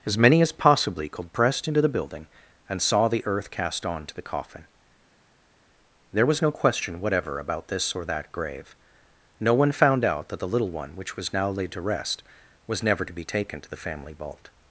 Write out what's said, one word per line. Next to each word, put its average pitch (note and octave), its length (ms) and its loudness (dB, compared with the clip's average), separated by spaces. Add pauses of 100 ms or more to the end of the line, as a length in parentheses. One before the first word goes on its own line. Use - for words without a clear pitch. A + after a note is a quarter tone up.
As G#2 140 -2
many B2+ 240 8
as E3 100 4
possibly F#2+ 560 4
coUld E2+ 240 -10
pressed A#2+ 360 0
into D3+ 140 2
the D3 120 2
building D#2 320 -4 (420)
and F#2 140 -4
saw A2 260 4
the A2+ 200 0
earth G2+ 240 -4
cast F2 340 -6
on E2 220 -4
to - 80 -18
the - 80 -10
coffin. - 420 -8 (1500)
There G#2+ 140 4
was D3 160 2
no D3+ 100 4
question A2+ 520 0
whatever F2 400 0
about D#2+ 260 -4
this - 300 -4
or F2 80 -4
that D#2+ 260 -6
grave. C#2+ 460 -8 (640)
No A2+ 140 4
one C#3+ 180 4
found C3+ 320 6
out D#2+ 240 0
that E2+ 100 -8
the F#2 100 -4
little G#2+ 220 0
one D2+ 240 -8
which F#2 220 -10
was - 180 -8
now G2 160 0
laid F#2+ 220 -4
to F#2 80 -8
rest F2+ 420 -4 (460)
was G#2+ 140 -4
never G2+ 220 2
to - 80 -10
be E2+ 120 -8
taken G2+ 360 -4
to - 100 -20
the D#2 60 -10
family D2+ 360 -10
vault. D2 400 -12 (180)